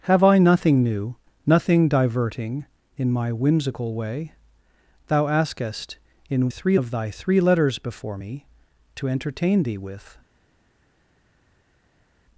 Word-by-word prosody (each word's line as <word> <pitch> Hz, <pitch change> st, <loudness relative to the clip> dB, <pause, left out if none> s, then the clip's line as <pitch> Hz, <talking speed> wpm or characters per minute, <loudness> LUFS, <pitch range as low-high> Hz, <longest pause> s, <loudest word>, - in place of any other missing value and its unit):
Have 190 Hz, 0 st, +4 dB
I 195 Hz, 0 st, +8 dB
nothing 175 Hz, -6 st, +5 dB
new, 115 Hz, 0 st, -2 dB, 0.3 s
nothing 170 Hz, +1 st, +4 dB
diverting, 125 Hz, -1 st, -1 dB, 0.3 s
in 130 Hz, -3 st, -1 dB
my 120 Hz, -1 st, -2 dB
whimsical 130 Hz, -2 st, -1 dB
way, 115 Hz, +8 st, -7 dB, 0.8 s
thou 150 Hz, -1 st, +2 dB
askest, 145 Hz, -7 st, -3 dB, 0.3 s
in 130 Hz, -2 st, 0 dB
three 190 Hz, +9 st, +1 dB
of 125 Hz, -11 st, +1 dB
thy 110 Hz, -3 st, -5 dB
three 190 Hz, -, +1 dB
letters 165 Hz, -9 st, +3 dB
before 105 Hz, -5 st, -10 dB
me, 110 Hz, +9 st, -12 dB, 0.5 s
to 135 Hz, -, -5 dB
entertain 155 Hz, +8 st, 0 dB
thee 110 Hz, -6 st, -5 dB
with? 95 Hz, +1 st, -14 dB
130 Hz, 115 wpm, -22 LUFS, 115-160 Hz, 0.8 s, I